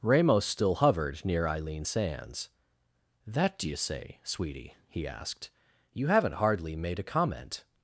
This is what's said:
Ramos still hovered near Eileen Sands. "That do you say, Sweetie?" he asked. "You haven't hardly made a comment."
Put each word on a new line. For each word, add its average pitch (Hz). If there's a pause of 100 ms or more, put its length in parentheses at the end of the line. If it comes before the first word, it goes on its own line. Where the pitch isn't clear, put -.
Ramos 127
still 95
hovered 82
near 85
Eileen 78
Sands. 73 (760)
"That 151
do -
you 73
say, -
Sweetie?" 69 (140)
he 78
asked. - (420)
"You 135
haven't 160
hardly 92
made 85
a 98
comment." - (180)